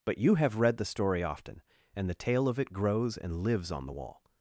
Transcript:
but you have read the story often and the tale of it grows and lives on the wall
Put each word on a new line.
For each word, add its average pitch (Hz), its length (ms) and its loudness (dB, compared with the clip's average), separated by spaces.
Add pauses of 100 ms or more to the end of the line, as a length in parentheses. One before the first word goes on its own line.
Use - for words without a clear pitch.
but - 140 -2
you 151 180 6
have 135 240 2
read 117 180 4
the 107 80 -2
story 95 360 0
often - 400 -6 (340)
and 95 140 -2
the 87 60 -2
tale 127 320 0
of 123 120 0
it 135 140 -4
grows 104 440 0
and 85 260 -4
lives 98 280 0
on 69 140 -6
the 67 80 -8
wall 69 320 -12 (200)